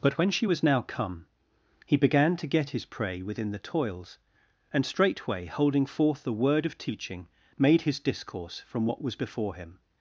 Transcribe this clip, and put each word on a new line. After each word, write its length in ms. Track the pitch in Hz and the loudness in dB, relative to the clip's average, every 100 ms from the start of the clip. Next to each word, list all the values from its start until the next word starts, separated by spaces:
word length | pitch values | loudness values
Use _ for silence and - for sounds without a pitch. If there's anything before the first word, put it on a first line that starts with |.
But 160 | 139 - | 2 2
when 140 | 190 | 0
she 160 | - | 2
was 180 | 214 160 | 0 2
now 180 | 156 131 | 4 2
come, 460 | - - 101 85 - _ _ _ _ _ | 0 -6 -4 -6 -14 _ _ _ _ _
He 120 | - 143 | 0 2
began 400 | 139 143 156 175 | 4 4 4 0
to 100 | 147 | 0
get 240 | 160 143 | 0 0
His 140 | 120 | -6
prey 360 | - - 101 92 | -8 -6 -4 -4
within 300 | 95 104 104 | -6 -4 -4
the 80 | 101 | -6
toils, 580 | - 165 120 90 87 - _ _ _ _ _ | -4 -2 -2 -6 -12 -20 _ _ _ _ _
and 120 | 147 | -2
straightway 600 | 131 - 190 - - 95 90 | 0 2 2 2 -4 -6 -6
holding 380 | - 147 143 | 0 2 4
forth 380 | 135 - 151 139 | 0 2 2 2
the 100 | - | -4
word 320 | 110 131 151 | 0 2 2
of 120 | 156 - | -2 -6
teaching, 500 | - 107 - 90 90 _ _ - | -8 -8 -8 -12 -12 _ _ 2
made 240 | 139 165 | 6 6
His 160 | 151 139 | 4 0
discourse 640 | - - - 98 85 - | -2 -4 -8 -10 -10 -14
from 220 | - 120 | -8 -2
what 160 | 113 - | -2 -2
was 140 | 135 | -6
before 400 | - 120 - 104 | -6 -6 -4 -4
Him. 240 | 90 85 90 _ _ | -6 -14 -18 _ _